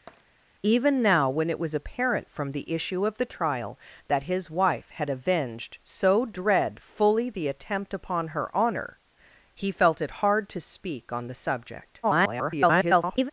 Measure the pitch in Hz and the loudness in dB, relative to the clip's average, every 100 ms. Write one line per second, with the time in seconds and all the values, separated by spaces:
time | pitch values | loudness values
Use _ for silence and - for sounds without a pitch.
0 | - _ _ _ _ _ 208 240 277 269 | -20 _ _ _ _ _ 2 4 4 2
1 | 220 170 135 143 160 147 160 147 - - | 4 4 2 0 -2 -2 -2 -4 -6 -4
2 | 254 190 - - 139 139 - 160 - 185 | -2 -2 -6 -8 -6 -6 -4 -4 -2 -2
3 | 208 208 247 - 160 127 107 - - - | -2 -2 -6 -2 -2 -2 -6 -10 -20 -20
4 | - 143 143 185 175 160 190 120 - - | -2 -2 0 -4 -2 0 2 2 -6 -6
5 | 143 131 156 180 127 113 - - - - | -4 -2 0 0 0 -6 -12 -14 -14 0
6 | 190 202 247 185 190 185 120 107 - - | 4 4 0 -2 2 2 2 -4 -20 2
7 | 208 220 247 202 147 139 - 202 202 185 | 4 4 0 -2 -4 -4 -4 -4 -4 -8
8 | - 175 160 151 - - 233 165 - - | -4 -4 -2 -4 -2 0 0 0 -6 -14
9 | _ _ - _ _ - 196 - 175 160 | _ _ -20 _ _ -6 -6 4 4 4
10 | 147 - 202 208 202 - - - 185 131 | -6 0 2 2 -2 -8 -8 -8 -8 -8
11 | - 120 120 123 - 127 117 - - - | -6 -6 -6 -4 -4 -4 -6 -16 -16 -4
12 | 220 156 202 240 208 165 165 170 170 175 | 0 2 2 0 -4 2 4 4 4 2
13 | 175 - 269 | 2 -2 -2